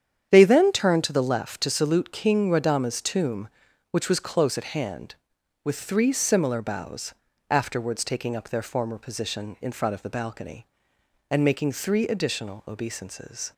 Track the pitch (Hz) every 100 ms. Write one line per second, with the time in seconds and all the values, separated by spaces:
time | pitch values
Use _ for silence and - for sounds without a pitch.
0 | _ _ _ 196 190 269 392 - 196 165
1 | 160 143 127 120 95 - 143 - 147 170
2 | - - 220 214 202 165 151 143 123 -
3 | - 190 147 107 107 _ _ _ _ 175
4 | - 185 - - 139 - - 156 110 73
5 | - - _ _ _ _ 147 139 - 202
6 | 247 269 - 202 139 120 107 101 82 -
7 | - _ _ _ _ 143 - 123 117 113
8 | - 131 120 117 - 117 - 131 113 110
9 | - 110 107 107 107 - 123 - 110 101
10 | 104 120 113 - - 117 - _ _ _
11 | _ _ _ 143 147 135 147 127 - 214
12 | 233 208 147 - 107 101 - 107 117 -
13 | 92 - - - -